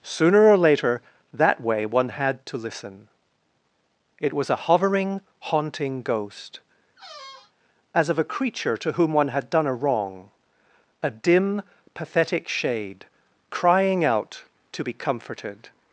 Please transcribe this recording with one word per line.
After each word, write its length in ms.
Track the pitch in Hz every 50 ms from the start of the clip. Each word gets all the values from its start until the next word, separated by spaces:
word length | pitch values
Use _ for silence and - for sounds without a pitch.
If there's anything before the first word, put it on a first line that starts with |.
| _
Sooner 440 | - - - 160 170 196 208 214
or 100 | 220 208
later, 460 | 190 175 156 147 135 - 123 120 120 _ _ _ _ _ _
that 300 | - 117 151 190 - -
way, 240 | 120 113 113 107 107
one 240 | 107 113 127 127 123
had 340 | 107 143 139 135 131 - _
to 100 | - -
listen; 500 | 123 110 113 - - - 104 95 98 110 _ _ _ _ _ _ _ _ _ _ _ _ _ _ _ _ _ _ _ _ _ _ _
it 140 | 156 143 147
was 160 | 143 139 -
a 160 | 135 - -
hovering, 560 | - 170 170 185 196 196 196 190 196 196 196 _ _ _
haunting 640 | _ - - 170 156 151 156 143 - 147 135 131 131
ghost, 580 | 113 - 120 107 104 104 - - - - - - _ _ _ _ _ _ _ _ 762 698 640 605 539 539 539 523 _ _ _ _ _ _ _ _ _ _ -
as 160 | 170 156 156
of 80 | 156
a 60 | 143 151
creature 520 | - - - 269 240 - - - 135 113
to 160 | 104 - 165 139
whom 200 | 175 170 156
one 160 | 156 151 147
had 220 | 139 123 139 127 _
done 160 | - 160 156
a 100 | 143 131
wrong, 540 | 123 147 143 127 110 101 98 95 92 92 104 _ _ _ _ _ _ _ _ _ _ _ _ _ _
a 80 | - 143
dim, 520 | 113 110 - 170 175 185 190 196 202 208 196 _ _ _ _ _ _
pathetic 540 | - 165 - - 175 160 - 185 160 170
shade 560 | - - - - 139 120 110 104 95 98 95 - _ _ _ _ _ _ _ _ _
crying 560 | - - - 175 175 190 196 190 190 180 165
out 400 | 135 117 107 - _ - - - _ _ _ _ _
to 120 | - - 143
be 100 | 127 117
comforted. 760 | _ - 151 127 117 - - 120 - - 107 101 104 - - _ _ _ _